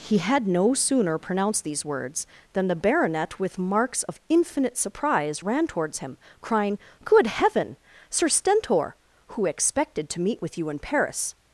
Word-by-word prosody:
He 215 - +2
had 225 +5 +1
no 185 +6 +3
sooner 240 - +2
pronounced 195 +5 -1
these 150 -2 -4
words, 140 0 -5 0.3
than 190 -1 0
the 180 - 0
baronet, 160 -3 0
with 190 0 -4
marks 205 +7 +1
of - - -10
infinite 300 -6 +2
surprise, 200 - -1
ran 250 - 0
towards 160 - -4
him, 130 -2 -11 0.2
crying, 205 -2 -1 0.2
"Good 445 -2 +6
Heaven! 420 +1 +1 0.3
Sir 340 -3 +2
Stentor, 425 - +3 0.4
who - - -1
expected 290 - 0
to 175 - -4
meet 210 +6 -2
with 170 -1 -8
you 165 -2 -4
in 145 -1 -7
Paris?" 285 - -1
200 Hz, 160 wpm, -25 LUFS, 165-275 Hz, 0.4 s, Good